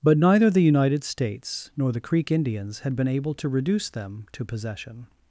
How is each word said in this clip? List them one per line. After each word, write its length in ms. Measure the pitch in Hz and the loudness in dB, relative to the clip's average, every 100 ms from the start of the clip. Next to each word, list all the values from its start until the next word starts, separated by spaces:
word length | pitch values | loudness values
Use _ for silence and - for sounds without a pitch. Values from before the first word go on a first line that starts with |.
But 140 | 156 151 | 4 6
neither 320 | 175 208 220 | 6 6 6
the 140 | 185 | 6
United 400 | 165 143 135 143 | 6 6 4 0
States 640 | - - 117 104 - - - - | -4 -4 -4 -4 -12 -14 -12 -4
nor 140 | 135 | -2
the 100 | 120 | -2
Creek 300 | - 165 151 | -2 -2 0
Indians 480 | 160 135 107 101 107 | -2 0 -4 -8 -8
had 160 | 139 | -6
been 120 | 123 131 | -2 -2
able 280 | 135 147 | -2 -4
to 120 | 147 147 | -6 -2
reduce 420 | 131 143 208 - | -2 0 -2 -4
them 360 | 117 98 104 104 | -10 -10 -12 -16
to 120 | - | -12
possession. 640 | 117 113 113 101 - 113 120 _ _ | -8 -6 -8 -10 -14 -18 -20 _ _